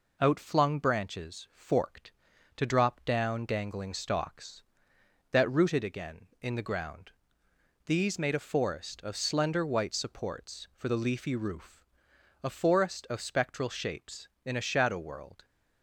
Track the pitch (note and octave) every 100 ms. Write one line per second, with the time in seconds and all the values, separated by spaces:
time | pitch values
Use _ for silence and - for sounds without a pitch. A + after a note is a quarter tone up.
0 | _ _ C#3 D#3 - D#3 C#3+ D3 C3+ A#2
1 | F#2+ F#2+ E2 - - _ - C3+ - -
2 | - _ _ _ _ - B2+ B2+ B2 -
3 | - A#2+ A2+ A2+ A#2 G#2+ G2+ G2+ F#2+ G2
4 | - F#2+ - - - - _ _ _ _
5 | _ _ _ B2+ C3 C3+ F3+ D3 G#2 G2
6 | D#2+ D#2+ G2 _ B2+ A#2+ A2 F#2+ D#2+ D2
7 | - _ _ _ _ _ _ _ - E3
8 | G3 F#3+ D3 C#3+ - D3+ A2+ D2+ - -
9 | G#2 - - D3+ D3+ E3+ D#3+ A#2 G#2+ -
10 | - - G2+ - - - - _ B2+ A#2
11 | A#2 B2 C#3+ B2 G#2+ D#2+ - - _ _
12 | _ _ _ _ C3+ - E3 F3+ F#3 -
13 | - A#2+ - - B2 - C3 - - -
14 | - - - _ - B2 - C#3 B2 F#2
15 | D#2+ C#2+ C#2 - _ _ _ _